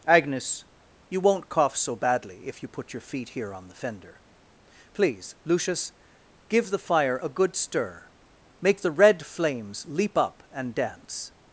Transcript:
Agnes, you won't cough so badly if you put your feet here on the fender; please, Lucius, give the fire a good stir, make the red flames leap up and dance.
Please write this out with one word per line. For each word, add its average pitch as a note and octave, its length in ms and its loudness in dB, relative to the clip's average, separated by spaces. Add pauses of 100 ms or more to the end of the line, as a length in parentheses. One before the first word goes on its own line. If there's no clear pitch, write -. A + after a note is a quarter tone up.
Agnes, C#3+ 580 2 (440)
you F#3 100 -2
won't F#3+ 300 2
cough C#3+ 280 2
so - 180 -4
badly A2+ 520 -2
if - 160 -10
you C3+ 40 -12
put - 260 -12
your A#2 80 -8
feet B2+ 280 -8
here G#2+ 240 -6
on F#2 140 -14
the F2+ 80 -20
fender; G2 460 -10 (720)
please, B2+ 420 -2 (100)
Lucius, E3+ 460 -2 (580)
give A3 200 2
the F#3+ 100 -2
fire C#3 420 2
a D#3+ 80 -6
good F3+ 260 0
stir, G2 520 -6 (540)
make G3 200 2
the F3 100 0
red F3+ 340 6
flames A#2+ 640 -4
leap F3+ 300 -2
up B2 340 -2
and B2+ 220 -8
dance. - 600 -8 (200)